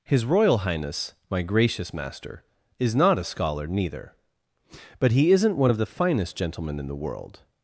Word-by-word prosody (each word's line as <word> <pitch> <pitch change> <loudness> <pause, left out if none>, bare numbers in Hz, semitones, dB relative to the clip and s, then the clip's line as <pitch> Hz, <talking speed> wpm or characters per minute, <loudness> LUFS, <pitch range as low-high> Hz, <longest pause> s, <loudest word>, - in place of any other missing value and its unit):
His 130 -5 +1
Royal 185 - +4
Highness, 80 -6 -4 0.2
my 95 -1 -1
gracious 100 0 0
master, - - -10 0.4
is 120 -2 0
not 135 - +5
a - - -5
scholar 75 -3 -4
neither, 95 0 -5 0.8
but 130 -3 +3
he 145 +9 +5
isn't 195 0 +4
one 130 -3 +5
of 120 - +3
the 110 -1 -1
finest 110 - -1
gentlemen 80 -5 -5
in 70 - -7
the 70 - -8
world." 75 +2 -10
100 Hz, 175 wpm, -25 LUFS, 85-130 Hz, 0.8 s, not